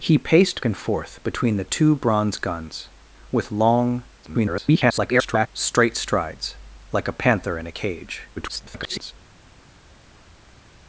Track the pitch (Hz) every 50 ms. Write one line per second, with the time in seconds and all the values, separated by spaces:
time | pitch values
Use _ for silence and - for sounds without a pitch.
0 | - - 160 - - - 160 165 - - - - - 117 107 - - - 104 -
1 | - - - - - 113 - - - 117 107 98 92 - - - 156 151 151 139
2 | - 120 107 107 107 107 98 - - 98 85 82 80 78 - - - - - -
3 | - - - - - - - 120 - - 110 104 110 113 117 120 123 123 123 123
4 | - - - _ _ - 156 - 110 101 85 98 - - 156 - - 120 - -
5 | 101 - 123 127 - - - 110 110 - - - - - - 123 117 117 - -
6 | - - 123 95 82 80 - - - - - - - - - - - - - 101
7 | - - - - - 127 113 95 - 98 87 82 82 82 - - - 101 85 80
8 | - - - - - - - - - - - - - - - - - - - -
9 | - - - - - - - - - - - - - - - - - - - -
10 | - - - - - - - - - - - - - - - - -